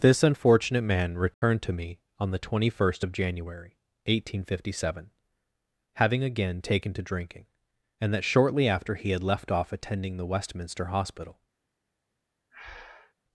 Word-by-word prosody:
This 130 Hz, +2 st, +8 dB
unfortunate 125 Hz, -5 st, +6 dB
man 90 Hz, -5 st, 0 dB
returned 110 Hz, +5 st, +2 dB
to 95 Hz, -, -3 dB
me 85 Hz, 0 st, -8 dB, 0.2 s
on 100 Hz, -2 st, -2 dB
the 95 Hz, -, -2 dB
twenty 110 Hz, +4 st, 0 dB
first 95 Hz, -2 st, +1 dB
of 95 Hz, -, -2 dB
January, 85 Hz, -2 st, -5 dB, 0.3 s
eighteen 105 Hz, -3 st, 0 dB
fifty 95 Hz, +1 st, -5 dB
seven, -, -, -4 dB, 0.9 s
having 125 Hz, +4 st, +3 dB
again 100 Hz, -9 st, -2 dB
taken 100 Hz, +2 st, 0 dB
to 105 Hz, -, -7 dB
drinking, 90 Hz, -2 st, -8 dB, 0.5 s
and 110 Hz, -1 st, -1 dB
that 105 Hz, -4 st, 0 dB
shortly 135 Hz, 0 st, +5 dB
after 95 Hz, +2 st, 0 dB
he 100 Hz, +1 st, -6 dB
had 95 Hz, -1 st, -1 dB
left 100 Hz, +1 st, -1 dB
off 85 Hz, 0 st, 0 dB
attending 95 Hz, -2 st, -6 dB
the 90 Hz, -1 st, -6 dB
Westminster 90 Hz, -2 st, -5 dB
Hospital. 95 Hz, +1 st, -5 dB
95 Hz, 145 wpm, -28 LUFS, 90-110 Hz, 0.9 s, This